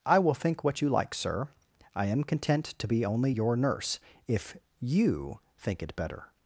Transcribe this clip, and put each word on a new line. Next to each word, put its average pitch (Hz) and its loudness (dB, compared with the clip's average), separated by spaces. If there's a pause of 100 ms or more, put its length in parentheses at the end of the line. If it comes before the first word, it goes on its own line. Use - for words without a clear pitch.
"I 175 6
will 165 4
think 160 -2
what 143 2
you 147 2
like, 117 2
sir: 101 -4 (480)
I 101 0
am 123 2
content 151 0 (140)
to - -4
be 113 0
only 117 0
your 117 0
nurse, 127 -2 (280)
if - -2 (220)
you 123 0 (160)
think - -4
it 80 -8
better." - -6 (180)